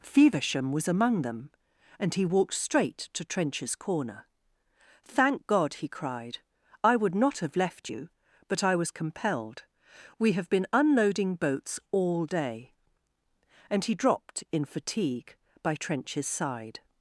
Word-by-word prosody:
Feversham 155 - +5
was 155 +4 -1
among 205 +2 +3
them, 120 +2 -7 0.5
and 190 -5 -1
he 190 +2 +1
walked 195 +2 +2
straight 300 -7 0
to 175 - -4
Trench's 150 -7 -2
corner. 135 - -5 0.8
"Thank 265 -1 +2
God!" 195 -9 +2
he 155 - -7
cried. 120 -5 -8 0.4
"I 220 +3 +8
would 205 -6 +1
not 270 +7 +3
have 160 -6 -5
left 185 -1 -1
you, - - -9 0.4
but 195 -1 -1
I 185 -1 +4
was 170 -2 0
compelled. 135 -9 -4 0.5
We 225 -2 +4
have 185 -2 -3
been 190 -1 +2
unloading 210 -10 +4
boats 145 -5 -2
all 175 -3 +1
day." 130 -8 -4 1.0
And 205 -1 0
he 225 - 0
dropped 255 -1 0
in 160 -3 0
fatigue 145 - -4 0.3
by 160 -2 0
Trench's 145 -1 -4
side. 115 -5 -4
175 Hz, 140 wpm, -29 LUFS, 140-200 Hz, 1.0 s, I